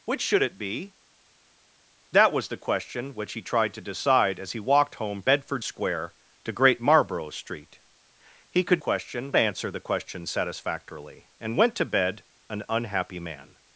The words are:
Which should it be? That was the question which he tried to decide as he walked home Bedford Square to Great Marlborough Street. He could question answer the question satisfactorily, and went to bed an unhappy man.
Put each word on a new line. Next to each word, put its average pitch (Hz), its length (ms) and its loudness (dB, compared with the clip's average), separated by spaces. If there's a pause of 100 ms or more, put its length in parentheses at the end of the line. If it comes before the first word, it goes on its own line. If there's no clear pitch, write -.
Which 247 160 -2
should 190 200 4
it 120 160 0
be? 110 380 -8 (1160)
That 196 200 8
was 135 160 0
the 113 100 -6
question 123 560 -4
which 104 180 -6
he 110 100 -8
tried 110 320 0
to 104 80 -12
decide 98 580 2
as 95 120 -10
he 113 80 -6
walked 139 360 2
home 104 260 -4
Bedford 135 420 0
Square 87 520 -4 (300)
to 113 80 -4
Great 127 280 4
Marlborough 98 500 2
Street. - 500 -12 (720)
He 185 120 2
could - 200 2
question 139 600 -4
answer 107 340 2
the 90 100 -6
question 90 460 -4
satisfactorily, 82 1000 -6 (120)
and 117 180 -4
went 226 180 2
to 151 100 -2
bed 98 380 0 (260)
an 107 180 -6
unhappy 101 520 -2
man. 71 380 -12 (180)